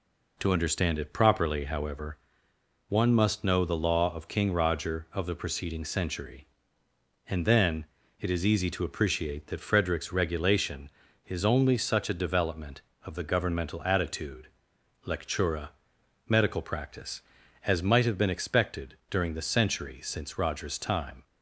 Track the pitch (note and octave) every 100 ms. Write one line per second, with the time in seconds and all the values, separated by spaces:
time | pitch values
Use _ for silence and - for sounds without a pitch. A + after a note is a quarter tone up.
0 | _ _ _ _ G2 F2+ E2 - F2 D2+
1 | C#2+ - A2 G#2+ D#2+ D2 C#2+ D2 D2+ D2
2 | D2+ D2+ _ _ _ _ _ _ _ G#2
3 | A#2 A#2 G#2+ - G2 F#2 F2 E2 E2 E2+
4 | F2 D#2+ - - G2+ F2 D#2+ D#2+ D#2+ D#2+
5 | D#2+ G#2 F2 E2 F2 - F2 D#2+ D#2 G2+
6 | E2 - C#2 C#2 - _ _ _ _ _
7 | _ _ - F#2 E2+ A#2 F2+ D#2+ D2+ _
8 | _ _ F2+ F2+ G2 G#2+ F2+ - E2+ -
9 | G2+ - D#2 D2 - E2+ - G#2+ F2+ E2+
10 | - F#2 E2 E2 F2+ G2+ - C#2 C#2 _
11 | _ _ - F2+ G2+ B2+ C3 A#2+ - A2
12 | - F#2 F2 F2+ E2 D#2 D2 C#2 _ _
13 | - E2 D#2 F2+ F2 E2+ D#2+ E2 E2+ F#2+
14 | D#2 - D2 C2+ - _ _ _ _ _
15 | - D#2+ - - F2+ D#2 D2 _ _ _
16 | _ _ - A2 G#2+ F2 - D#2 C#2+ -
17 | - - _ _ _ _ - F2+ F#2 A#2+
18 | A#2 F#2+ G2+ F2 - B2 G#2 - D#2 -
19 | _ F#2+ F2 D#2 - A#2+ G#2 - C#2 C2
20 | - E2+ D2 - E2 D2+ D2+ - - F#2
21 | C2+ - _ _